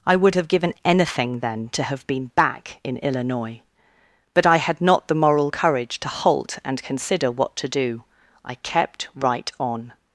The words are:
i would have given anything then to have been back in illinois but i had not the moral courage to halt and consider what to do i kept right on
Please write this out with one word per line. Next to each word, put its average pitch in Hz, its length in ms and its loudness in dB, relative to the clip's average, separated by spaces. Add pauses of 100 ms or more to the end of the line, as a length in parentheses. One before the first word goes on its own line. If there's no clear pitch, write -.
i 180 100 4
would 185 200 4
have 175 120 0
given 175 260 0 (100)
anything 143 560 0
then 113 300 -6
to - 140 -4
have 131 240 -6
been 131 260 -6
back 135 480 0
in 127 160 -6
illinois 123 640 -4 (720)
but 175 120 4
i 165 120 8
had 156 220 -2
not 180 280 4
the 160 60 0
moral 147 380 4
courage 135 520 -2
to - 60 -6
halt - 560 0
and 135 200 -4
consider 135 480 -2
what 127 240 -2
to 143 120 -6
do 123 360 -4 (400)
i 127 120 -12
kept - 600 -4
right 131 440 -2
on 120 340 -6 (220)